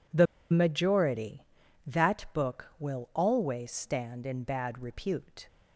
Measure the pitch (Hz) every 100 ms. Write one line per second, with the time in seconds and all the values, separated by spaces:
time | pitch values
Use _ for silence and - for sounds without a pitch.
0 | _ 156 170 _ _ 170 175 147 180 202
1 | 156 113 110 - _ _ _ _ - 120
2 | 165 208 - 156 131 - - - 143 131
3 | 120 - 190 247 156 123 120 - - 135
4 | 117 123 131 127 123 135 123 123 123 -
5 | 196 170 - - - _ _